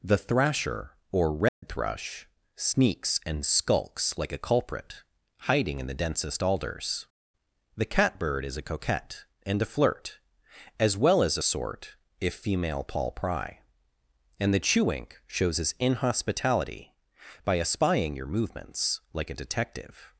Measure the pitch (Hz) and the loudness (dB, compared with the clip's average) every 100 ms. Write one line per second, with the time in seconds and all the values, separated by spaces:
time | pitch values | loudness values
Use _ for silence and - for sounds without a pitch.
0 | 90 104 - 120 143 139 - 58 - _ | 4 2 4 2 2 0 -2 -4 -8 _
1 | _ 95 80 76 107 _ - - 53 55 | _ 2 2 4 0 _ -10 -4 -4 -4
2 | - - - _ _ - - - 127 - | -10 -12 -18 _ _ -6 -2 4 2 2
3 | - - - 76 - - - 104 - - | -4 -4 -4 -4 0 0 2 0 0 -6
4 | - - 73 69 - 120 - - - - | -4 -4 -6 -6 0 0 0 -10 -10 -20
5 | _ _ _ _ - 143 92 69 65 69 | _ _ _ _ 0 0 0 -4 -6 -2
6 | 82 - 76 - 92 95 76 - - - | -2 -2 -4 -2 0 0 -2 -8 -8 -8
7 | - _ _ _ _ _ _ - 110 - | -10 _ _ _ _ _ _ -4 0 2
8 | 202 - 80 69 67 69 - 78 - 92 | 2 0 -2 -2 -4 -8 -6 -4 -2 -2
9 | - - - _ 95 101 107 - 135 - | -4 -20 -20 _ -2 0 0 4 4 2
10 | - - _ _ _ - - - 110 98 | -12 -16 _ _ _ -20 -20 0 2 4
11 | 143 185 87 80 - 76 57 - - - | 4 6 4 2 -2 -2 -4 -8 -16 -20
12 | _ _ 90 - 107 92 85 69 69 - | _ _ -2 -2 -2 0 0 -2 -4 -4
13 | 62 - 92 82 50 - _ _ _ _ | -4 -2 -2 -2 -6 -12 _ _ _ _
14 | _ _ _ _ 101 98 - 233 165 67 | _ _ _ _ 2 2 2 2 2 0
15 | 57 - _ - 90 82 78 - 127 127 | -8 -20 _ 0 0 2 -2 0 0 2
16 | 127 - - - 131 113 62 57 - _ | 0 0 -2 -2 2 2 0 -8 -16 _
17 | _ _ - - - 90 82 - 151 165 | _ _ -20 -6 0 2 0 2 2 2
18 | 80 69 65 98 113 - 50 - - - | 0 -4 -2 -2 -2 -6 -14 -6 -4 -4
19 | _ 80 76 69 69 - - - - - | _ -6 -6 -8 -6 -4 -4 -8 -14 -20
20 | - | -20